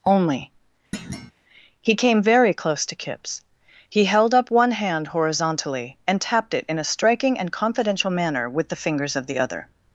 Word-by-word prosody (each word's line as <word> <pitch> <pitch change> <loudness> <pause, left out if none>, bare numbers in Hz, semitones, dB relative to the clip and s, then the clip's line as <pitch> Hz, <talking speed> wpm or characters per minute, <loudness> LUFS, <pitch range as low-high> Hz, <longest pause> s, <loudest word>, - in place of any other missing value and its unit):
Only" 180 -9 +2 1.3
He 225 - +3
came 230 0 +4
very 225 -1 +5
close 155 -3 -2
to - - -7
Kipps. - - -8 0.5
He 210 -1 +3
held 215 +5 +4
up 250 -1 +4
one 240 +1 +4
hand 180 -8 -2
horizontally 155 -6 -2
and 190 +1 +1
tapped 225 +1 -1
it - - -3
in 160 0 -3
a 155 - -4
striking 235 - +2
and 180 -2 -4
confidential 210 -3 -1
manner 165 -9 -1
with 150 +5 -4
the 175 - -6
fingers 145 -4 -3
of 135 - -4
the 140 -2 -5
other. 130 - -4
185 Hz, 170 wpm, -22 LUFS, 155-225 Hz, 1.3 s, very